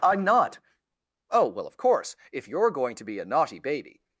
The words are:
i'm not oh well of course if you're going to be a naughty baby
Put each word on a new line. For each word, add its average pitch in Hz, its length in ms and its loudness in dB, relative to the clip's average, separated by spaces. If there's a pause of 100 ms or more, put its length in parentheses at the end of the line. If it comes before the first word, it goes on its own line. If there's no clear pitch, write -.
i'm 196 200 2
not 196 360 2 (680)
oh 214 180 4
well 92 200 -6
of - 100 -18
course - 380 0 (160)
if - 160 -10
you're 196 240 0
going 127 240 -4
to 113 100 -16
be 101 140 -8
a 87 60 -8
naughty 127 340 0
baby 135 420 -8 (200)